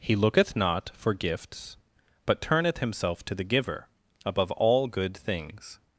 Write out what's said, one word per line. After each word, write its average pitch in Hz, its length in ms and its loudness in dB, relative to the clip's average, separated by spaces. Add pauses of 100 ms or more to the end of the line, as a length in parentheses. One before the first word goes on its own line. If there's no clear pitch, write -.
He 110 120 2
looketh 110 400 4
not 92 400 0
for - 180 0
gifts, - 640 -6 (480)
but - 160 2
turneth 165 380 0
himself 101 460 -2
to 101 100 -6
the 95 80 -6
Giver 101 440 -2 (380)
above 95 260 0
all 127 360 2
good 95 280 -4
things. 85 680 -8 (200)